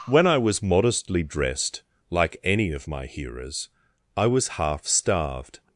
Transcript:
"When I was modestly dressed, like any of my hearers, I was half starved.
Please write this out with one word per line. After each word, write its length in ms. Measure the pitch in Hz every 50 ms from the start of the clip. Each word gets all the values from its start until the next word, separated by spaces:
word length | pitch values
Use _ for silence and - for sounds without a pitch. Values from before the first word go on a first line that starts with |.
| -
"When 180 | - 127 156 180
I 120 | 185 160
was 260 | 135 117 107 98 - 104
modestly 580 | 95 87 92 110 120 110 - - - 92 87 82
dressed, 600 | 73 - 76 69 64 65 - - - - - _ _ _ _ _ _
like 280 | 87 87 85 82 - - -
any 280 | 92 98 107 110 87
of 180 | 73 69 -
my 200 | 78 76 67 65
hearers, 600 | 64 - 78 69 62 58 62 64 67 - - - _ _ _ _ _ _ _ _ _ _
I 120 | 98 104
was 220 | 113 123 131 127 - - -
half 260 | 82 76 76 73 -
starved. 760 | - - - - - 98 87 78 71 65 64 65 - - - _ _ _